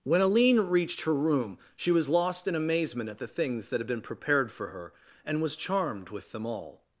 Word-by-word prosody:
When 170 +7 +3
Aline 230 +5 +6
reached 180 -3 +1
her 160 - +1
room 140 - 0 0.2
she 175 - +2
was 165 -4 +3
lost 180 +3 +1
in 185 - 0
amazement 155 -7 0
at 105 0 -10
the - - -6
things 125 - -3
that - - -1
had 115 - -5
been 120 -1 -3
prepared 135 0 0
for - - -8
her 85 -1 -12 0.3
and 155 +1 -2
was 155 -1 +1
charmed 160 - -2
with 105 0 -11
them 110 -1 -7
all. 115 -1 -8
155 Hz, 215 wpm, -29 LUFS, 115-175 Hz, 0.3 s, Aline